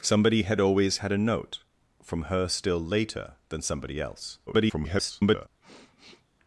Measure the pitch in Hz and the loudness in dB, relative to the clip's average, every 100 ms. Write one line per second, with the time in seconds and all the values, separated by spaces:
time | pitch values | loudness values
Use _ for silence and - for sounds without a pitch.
0 | - 107 110 113 95 101 98 98 98 - | 2 4 4 4 2 2 4 4 2 0
1 | 101 98 110 95 - - _ _ _ _ | -2 -2 0 -2 -6 -16 _ _ _ _
2 | - 85 80 92 90 - 101 87 82 107 | -8 -6 -2 -2 0 -2 0 -2 0 0
3 | 107 - - - _ 78 - 76 64 71 | 0 -6 -12 -18 _ -8 -4 -6 -6 -6
4 | 67 - - - - 110 110 78 76 98 | -6 -8 -16 -14 0 2 2 0 -2 -2
5 | - - 101 95 - _ - - - _ | -2 0 2 2 -2 _ -20 -20 -20 _
6 | - - _ _ | -20 -20 _ _